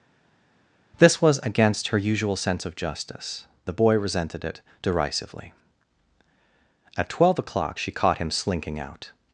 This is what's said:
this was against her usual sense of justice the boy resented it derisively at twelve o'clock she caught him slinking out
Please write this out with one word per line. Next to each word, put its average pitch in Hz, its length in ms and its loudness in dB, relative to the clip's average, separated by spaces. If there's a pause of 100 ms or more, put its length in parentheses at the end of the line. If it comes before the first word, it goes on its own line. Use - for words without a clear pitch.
(1000)
this 170 220 6
was 147 180 6
against 110 500 2
her 110 100 0
usual 104 380 0
sense 90 280 -2
of 85 100 -8
justice - 720 -10 (200)
the 90 60 -6
boy 110 220 4
resented 87 480 -4
it 82 180 -8 (200)
derisively - 720 -4 (1500)
at 87 120 -2
twelve 175 300 4
o'clock 87 400 -4
she - 140 -6
caught 90 260 2
him 82 140 -4
slinking 78 480 -4
out - 320 -14 (220)